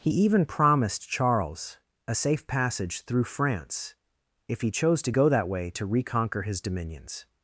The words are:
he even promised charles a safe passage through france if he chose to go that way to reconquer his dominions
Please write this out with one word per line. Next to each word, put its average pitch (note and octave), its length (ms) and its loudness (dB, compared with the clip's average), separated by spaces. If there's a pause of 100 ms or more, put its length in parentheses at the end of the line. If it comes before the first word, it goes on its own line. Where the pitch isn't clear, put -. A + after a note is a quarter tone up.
he - 80 0
even G3+ 380 4
promised D3 640 2
charles G#2+ 680 -2 (280)
a A#2 80 -4
safe C#3+ 340 -2
passage B2 540 -4
through B2 220 0
france - 720 -4 (520)
if A#2 140 -4
he A2+ 100 0
chose D#3+ 300 2
to B2+ 100 -2
go C3 200 4
that A2+ 180 2
way F2+ 240 -4
to - 140 -6
reconquer A2+ 560 0
his G2 180 -4
dominions E2 680 -8 (160)